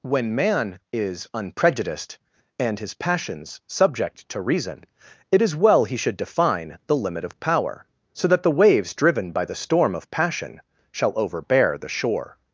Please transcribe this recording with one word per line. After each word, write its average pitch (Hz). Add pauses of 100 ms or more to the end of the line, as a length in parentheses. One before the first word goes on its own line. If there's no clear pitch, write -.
When 127
man 127 (120)
is 98
unprejudiced, 98 (400)
and 110
his 107
passions 113
subject 120
to 110
reason, 95 (440)
it 190
is 160
well 175
he 113
should 113
define 95 (100)
the 147
limit 87
of -
power, 123 (280)
so -
that 180
the 175
waves 143
driven 117
by 90
the 87
storm 160
of 82
passion 160 (280)
shall 113
overbear 87
the 76
shore. - (160)